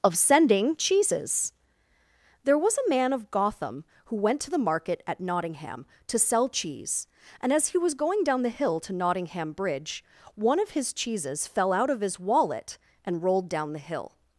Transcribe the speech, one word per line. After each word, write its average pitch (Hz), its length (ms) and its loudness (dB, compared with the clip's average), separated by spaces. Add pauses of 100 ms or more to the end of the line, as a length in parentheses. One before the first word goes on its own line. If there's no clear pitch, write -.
OF 180 140 4
SENDING 277 600 6
CHEESES - 760 0 (880)
There 285 140 4
was 381 180 2
a 523 140 0
man 262 240 2
of 226 160 -6
Gotham 165 540 -2 (220)
who - 100 -6
went 214 260 0
to - 80 -8
the 330 80 -2
market 170 480 0
at - 140 -6
Nottingham 170 640 -6 (220)
to - 100 -2
sell 240 320 2
cheese, - 560 -6 (340)
and 254 140 0
as 302 140 2
he - 100 -2
was 339 160 2
going 294 300 0
down 269 180 2
the 247 80 0
hill 220 300 -2
to 185 160 -8
Nottingham 180 580 -2
bridge, 156 500 -6 (340)
one 226 220 2
of 415 120 -2
his - 240 -4
cheeses 156 520 -4
fell 190 280 0
out 240 160 2
of 254 100 0
his 196 180 -4
wallet 185 600 0 (260)
and 175 180 -4
rolled 185 280 0
down 151 240 -4
the 147 140 -12
hill. 156 260 -8 (240)